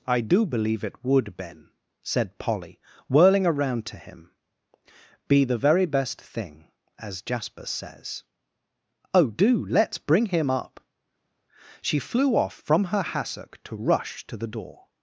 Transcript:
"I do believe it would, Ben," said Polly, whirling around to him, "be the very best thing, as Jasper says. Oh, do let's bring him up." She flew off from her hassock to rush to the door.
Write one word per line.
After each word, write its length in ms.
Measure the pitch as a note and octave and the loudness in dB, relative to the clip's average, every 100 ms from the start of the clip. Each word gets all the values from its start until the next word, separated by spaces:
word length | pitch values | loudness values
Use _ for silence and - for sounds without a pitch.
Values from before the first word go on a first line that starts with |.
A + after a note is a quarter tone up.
| - | 0
"I 140 | B2 | -2
do 240 | A2 G3 | 2 2
believe 380 | G3+ A#2+ A2 A2 | 2 0 0 0
it 200 | G2+ - | -4 -6
would, 340 | B2 C3+ G#2+ F2+ | 2 2 2 -10
Ben," 320 | F2 E2 - _ _ _ | -14 -14 -20 _ _ _
said 380 | - B2+ G2+ _ | -4 -2 -2 _
Polly, 400 | - G#2 F2 - _ - _ | -4 -2 -6 -16 _ -20 _
whirling 380 | C3+ F#3 G3 | 6 6 6
around 400 | F#3 D3 C#3 A#2+ - | 0 0 -2 -2 -6
to 100 | F#2+ | -12
him, 340 | - D#2+ E2 _ _ _ _ _ _ - - _ _ | -16 -18 -20 _ _ _ _ _ _ -20 -20 _ _
"be 180 | C#3 | 4
the 140 | B2 A#2+ | 4 2
very 260 | C#3+ F3+ | 4 2
best 340 | F3+ C3+ C3 - | 2 0 -2 -10
thing, 520 | - - F2 D#2 D#2 _ _ - | -10 -8 -8 -12 -20 _ _ -14
as 240 | G#2+ F#2 | -12 -10
Jasper 460 | - B2 - - - | -6 -6 -8 -12 -10
says. 560 | - F#2 - - - _ _ _ _ _ _ _ _ _ | -10 -10 -14 -14 -14 _ _ _ _ _ _ _ _ _
Oh, 140 | F#3 C3+ | 2 2
do 340 | G#2 A3+ A3 | 2 2 2
let's 360 | F#2+ C#3+ A3+ - | 0 0 0 -4
bring 280 | - F3 A3 | 0 0 2
him 220 | E3+ C#3+ | 0 0
up." 340 | C3 - - _ _ _ _ _ _ _ _ - - | -2 -4 -18 _ _ _ _ _ _ _ _ -20 -12
She 180 | - D3 | -4 -4
flew 360 | - A#3+ C#4 F#3 | -2 0 2 2
off 180 | F#2+ | 0
from 320 | - - E3 F3+ | -6 0 2 2
her 180 | G3+ | -2
hassock 580 | - D3+ B2 - - - - | -2 -6 -6 -10 -14 -18 -12
to 100 | G#2+ | -6
rush 500 | A#2+ E3 - - - | 0 0 -2 -14 -12
to 120 | G#2+ | -8
the 100 | A2 | -8
door. 400 | A2 E2+ D2+ _ _ | -8 -12 -16 _ _